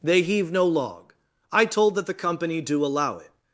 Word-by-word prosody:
They 175 +3 +5
heave 190 -1 -1
no 185 0 +3
log: 165 -3 -3 0.4
I 220 +1 +6
told 215 -1 +2
that 200 - -2
the 190 - -5
company 170 -2 -3
do 145 0 -1
allow 145 +1 -2
it. - - -22
175 Hz, 205 wpm, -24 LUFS, 160-200 Hz, 0.4 s, I